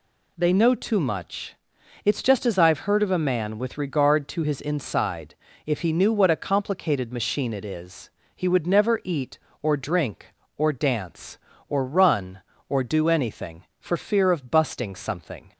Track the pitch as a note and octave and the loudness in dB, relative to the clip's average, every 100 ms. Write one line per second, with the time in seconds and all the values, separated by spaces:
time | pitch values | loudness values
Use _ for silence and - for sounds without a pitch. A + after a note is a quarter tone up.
0 | _ _ _ - F3 F#3 A#3 B3+ - G#3+ | _ _ _ -2 2 4 4 2 0 0
1 | C3+ G2 - - - - _ _ _ - | 0 -2 -6 -12 -14 -18 _ _ _ -2
2 | - - - C4+ B3 F#3+ E3 D3+ - G#3 | -2 0 2 2 2 4 4 4 0 0
3 | G3 F3+ D3 B2 G#2+ G#2+ B2+ - C#3 D3+ | 2 0 0 -2 -4 -4 -6 -4 -2 2
4 | C#3+ D3+ C#3+ - D3+ C#3 D3 D3 - C3+ | 4 2 0 -4 -2 -4 -4 -6 -2 -2
5 | G#2 E2+ D#2 - _ - - D3 E3+ D#3+ | -2 -4 -12 -18 _ -14 -6 -2 0 2
6 | G3+ G#3+ F#3 D#3+ - G3+ G3+ F#3+ - C3+ | 2 4 2 2 0 -2 0 -6 -2 -2
7 | A#2+ B2 - - B2 G#2+ G2+ F2+ F2+ - | -2 -4 -4 -4 -4 -4 -6 -8 -10 -18
8 | - _ _ _ F#3 F3+ D#3 G3 G#3 A3+ | -20 _ _ _ 0 0 4 2 4 -2
9 | - D#3+ B2+ - _ _ D3+ D3 C3+ F3 | -2 -4 -4 -12 _ _ -2 -2 0 0
10 | B2+ - - _ _ - D#3 C3+ C#3+ A#2 | 0 -6 -20 _ _ -2 -2 0 0 0
11 | F2+ - - - _ - _ C#3+ C3 D#3+ | -6 -12 -18 -18 _ -20 _ -4 0 2
12 | F#3 A2 F#2 F#2+ _ _ _ C#3 B2 D#3 | 4 2 -4 -14 _ _ _ -2 2 2
13 | D#3 E3 A#2+ - F2 E2 _ _ - E3+ | 2 2 0 -4 -10 -10 _ _ -4 -4
14 | - G3+ F#3 E3+ B2+ D#3+ D#3 - G#2 F#2+ | 0 2 2 0 2 2 2 -4 -6 -6
15 | - F2+ - D#2+ B1+ | -6 -6 -8 -14 -12